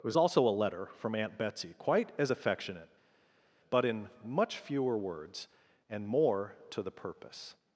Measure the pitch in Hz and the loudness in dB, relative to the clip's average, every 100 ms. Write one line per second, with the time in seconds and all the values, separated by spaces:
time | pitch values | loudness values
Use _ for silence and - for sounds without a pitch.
0 | 117 160 170 160 123 101 104 87 98 - | 4 4 6 6 6 4 0 -2 -10 -6
1 | 113 110 107 107 107 - - - - 180 | -4 -2 -4 -2 -4 -4 -14 -6 2 2
2 | 220 - 139 123 113 95 - 87 82 _ | 2 -2 0 0 0 -2 -4 -10 -16 _
3 | _ _ _ _ _ _ _ 123 123 110 | _ _ _ _ _ _ _ 2 4 0
4 | 101 - 107 147 220 - - 143 127 110 | -8 -14 -4 -2 -2 -4 -4 0 2 0
5 | 98 80 78 95 - _ _ _ _ 107 | -2 -6 -10 -14 -16 _ _ _ _ -8
6 | 104 127 151 98 104 - - - 92 - | -2 2 4 2 -4 -12 -10 -8 -8 -8
7 | 95 - - - - - _ | -12 -12 -16 -16 -18 -20 _